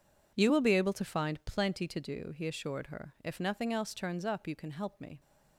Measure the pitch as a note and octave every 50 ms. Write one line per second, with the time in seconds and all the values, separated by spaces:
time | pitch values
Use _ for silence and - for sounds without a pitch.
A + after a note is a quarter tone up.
0 | _ _ _ _ _ _ _ - G3+ A#3 C#4+ D#4 B3+ A#3 G3 F#3 F#3 G3 F#3+ -
1 | F#3+ - - E3+ D3+ D3+ D#3 D3+ _ - - - G3+ G3 F#3 - F3+ D#3+ - E3
2 | C#3+ - C#3+ - - - D3 D3 D#3+ D#3+ D#3 - - D3+ C#3 C3+ B2 - D3 -
3 | - C#3+ - _ - E3 - - F3+ F#3+ G#3 - A#3 A#3 A3+ A3 G#3+ - - -
4 | - F3+ F3 F3 F3 A3+ G#3+ - - E3 D3+ - - D#3 C#3 D3+ G#3 G3 - _
5 | - - D3+ C#3+ _ _ _ _ _ _ _